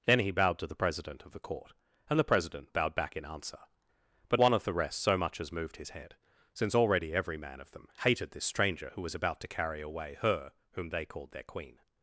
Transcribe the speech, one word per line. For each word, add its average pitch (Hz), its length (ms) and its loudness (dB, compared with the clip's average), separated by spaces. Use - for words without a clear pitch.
Then 123 120 6
he 98 120 0
bowed 90 280 4
to 85 80 -6
the 78 80 -10
President 80 480 -2
of 76 80 -18
the - 80 -14
Court - 340 -10
and 151 100 4
the 151 60 2
President 80 480 0
bowed 80 200 0
back 78 220 -4
in 78 80 -8
answer. 76 360 -12
But 120 140 4
one 123 160 8
of 107 120 2
the 92 100 -2
rest 80 240 -2
so 98 180 4
much 87 240 -2
as 80 120 -6
moved 82 240 -6
his 73 140 -14
head, - 260 -16
since 107 220 0
already 98 400 4
every 82 240 -2
man 67 220 -12
of 69 100 -18
them - 180 -20
hated 113 320 0
this - 120 -8
stranger 95 500 0
who 101 60 -8
was 85 140 -6
about 85 260 -2
to - 60 -10
carry 80 340 -4
away 76 400 -8
her 80 320 0
whom 85 180 -6
they 82 160 -4
called 71 240 -12
their 67 140 -12
Queen. 67 340 -12